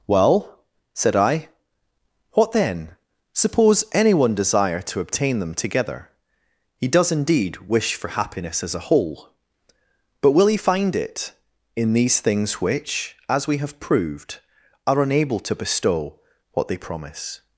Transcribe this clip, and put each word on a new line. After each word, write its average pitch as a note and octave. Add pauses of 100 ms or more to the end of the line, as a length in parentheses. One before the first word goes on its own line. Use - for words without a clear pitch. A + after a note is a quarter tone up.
'Well,' A2 (340)
said -
I, B2+ (800)
'what A3
then?' F#2+ (380)
'Suppose G#3+
anyone E3
desire F#2+
to -
obtain B2+
them E2
together, E2+ (680)
he B2+
does E3+
indeed C#3+ (100)
wish A2
for -
happiness F2
as F2+
a E2+
whole; F2 (920)
but C#3+
will F3+
he G#3+
find G3
it - (420)
in A2+
these A#2+
things G#2
which, - (140)
as C#3
we D3
have C#3+
proved, E2 (480)
are C3+
unable C3+
to -
bestow E2 (340)
what -
they F#2
promise?' D#2 (160)